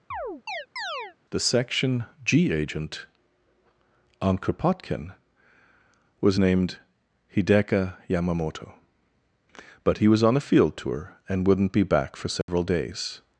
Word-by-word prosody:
The - - -3
Section 125 0 +1 0.2
G 145 +9 +4
agent 75 0 -5 1.1
on 95 0 +1
Kropotkin - - -3 1.1
was 100 -1 +4
named 95 -2 +2 0.6
Hideka 100 -1 +3
Yamamoto, 85 -4 -3 1.1
but - - +2
he 105 - +3
was 110 +1 +6
on 115 +3 +6
a - - +4
field 80 - +4
tour - - -7
and 95 -1 -1
wouldn't 95 0 +3
be 105 - +4
back 75 -7 +1
for - - -7
several 90 0 -2
days. 85 - -3
95 Hz, 105 wpm, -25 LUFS, 90-110 Hz, 1.1 s, was